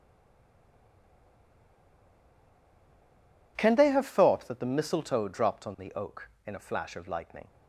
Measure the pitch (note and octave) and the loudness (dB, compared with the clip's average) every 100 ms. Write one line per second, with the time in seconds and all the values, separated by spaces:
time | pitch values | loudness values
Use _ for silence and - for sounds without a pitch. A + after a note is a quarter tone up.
0 | _ _ _ _ _ _ _ _ _ _ | _ _ _ _ _ _ _ _ _ _
1 | _ _ _ _ _ _ _ _ _ _ | _ _ _ _ _ _ _ _ _ _
2 | _ _ _ _ - _ _ _ - - | _ _ _ _ -20 _ _ _ -20 -20
3 | _ _ _ - _ - A3 A#3 D4 C4+ | _ _ _ -20 _ 2 4 6 6 4
4 | - - E3 F#2+ - A#2+ B2+ C#3 D#3 E3+ | 0 4 6 4 -4 -6 -2 -2 -2 -4
5 | - B2+ G2+ F2+ A2 - A2 G2 F#2+ - | -2 -2 -2 0 0 0 -14 -12 -10 -8
6 | G2+ - - _ - G2 - G#2+ E2 - | -10 -12 -20 _ -14 -14 -8 -8 -6 -12
7 | F2 E2+ E2 - - _ | -8 -8 -8 -18 -20 _